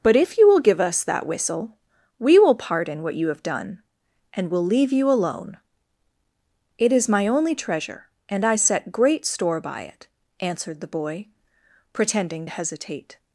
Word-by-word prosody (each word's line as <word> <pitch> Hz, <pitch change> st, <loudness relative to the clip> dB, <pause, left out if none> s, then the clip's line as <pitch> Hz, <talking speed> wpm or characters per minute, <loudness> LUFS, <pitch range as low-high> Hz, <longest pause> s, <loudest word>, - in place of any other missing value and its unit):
But 225 Hz, 0 st, +5 dB
if 345 Hz, -, +2 dB
you 435 Hz, -2 st, +9 dB
will 400 Hz, -2 st, +8 dB
give 210 Hz, -, +3 dB
us 180 Hz, -2 st, +1 dB
that -, -, -4 dB
whistle, 220 Hz, -1 st, -5 dB, 0.4 s
we 305 Hz, -, +7 dB
will 410 Hz, -11 st, +7 dB
pardon 165 Hz, -7 st, -5 dB
what 165 Hz, -, -5 dB
you 165 Hz, +1 st, -3 dB
have 150 Hz, -1 st, -5 dB
done, 205 Hz, +1 st, -8 dB, 0.5 s
and 185 Hz, -3 st, -5 dB
will 175 Hz, 0 st, -1 dB
leave 255 Hz, +8 st, +1 dB
you 270 Hz, 0 st, +1 dB
alone.' 270 Hz, -, -2 dB, 1.2 s
'It 235 Hz, +1 st, +2 dB
is 250 Hz, -2 st, +3 dB
my 205 Hz, -2 st, +1 dB
only 305 Hz, +7 st, +1 dB
treasure, 170 Hz, -, -7 dB, 0.2 s
and 200 Hz, +1 st, -4 dB
I 225 Hz, 0 st, +3 dB
set 215 Hz, -2 st, +2 dB
great 270 Hz, +7 st, +1 dB
store 170 Hz, -4 st, -2 dB
by -, -, -10 dB
it,' -, -, -20 dB, 0.3 s
answered 170 Hz, -3 st, -7 dB
the -, -, -10 dB
boy, 160 Hz, +5 st, -8 dB, 0.7 s
pretending 195 Hz, -7 st, -2 dB
to 165 Hz, -, -12 dB
hesitate. 165 Hz, -2 st, -9 dB
205 Hz, 170 wpm, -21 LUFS, 170-255 Hz, 1.2 s, you